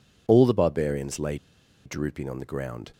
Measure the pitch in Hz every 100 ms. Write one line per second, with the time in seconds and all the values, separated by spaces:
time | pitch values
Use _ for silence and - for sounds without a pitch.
0 | _ _ - 113 127 101 85 73 76 71
1 | 69 - 73 73 _ _ _ _ - 76
2 | 73 - 67 65 65 69 65 58 55